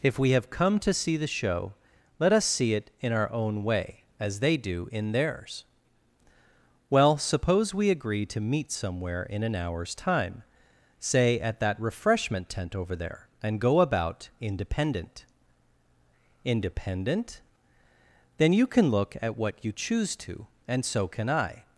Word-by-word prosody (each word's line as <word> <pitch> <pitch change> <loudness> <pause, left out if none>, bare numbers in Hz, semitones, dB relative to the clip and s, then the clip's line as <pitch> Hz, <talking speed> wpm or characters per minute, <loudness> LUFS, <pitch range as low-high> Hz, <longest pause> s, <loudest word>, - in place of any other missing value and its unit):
If 135 -2 +2
we 135 -1 +4
have 130 -5 +3
come 190 +4 +3
to 200 -1 +2
see 165 -2 +1
the 155 -1 -2
show 90 -5 -2 0.5
let 180 +6 +5
us 220 -2 +6
see 120 -4 +3
it 105 - -5
in 125 - -2
our 110 -1 +1
own 110 -2 -2
way, 110 -3 -2 0.2
as 100 -1 -4
they 155 +6 +4
do 90 - -6
in 110 -1 -4
theirs." 140 +7 -2 1.3
"Well, 145 +2 +7
suppose 185 +7 +2
we 205 0 +3
agree 110 - -2
to 110 - -6
meet 135 +8 -2
somewhere 90 -2 -4
in 105 +3 -5
an 115 -1 -1
hour's 85 -1 -5
time, - - -1 0.6
say 120 -2 +4
at 115 -1 -4
that 105 -1 0
refreshment 115 - 0
tent 90 -1 -8
over 90 -1 -5
there, 85 -1 -10 0.2
and 105 0 -2
go 135 +9 +5
about 85 - +1
independent 105 - -4 1.2
independent? 110 - -3 1.0
Then 155 +2 +6
you 240 +6 +6
can 240 - +5
look 100 -4 0
at 115 -1 -3
what 110 -1 -4
you 110 - -3
choose 220 - -1
to, 110 -1 -12 0.2
and 125 0 -1
so 100 -8 0
can - - -5
I" - - -1
115 Hz, 155 wpm, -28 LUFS, 100-155 Hz, 1.3 s, Well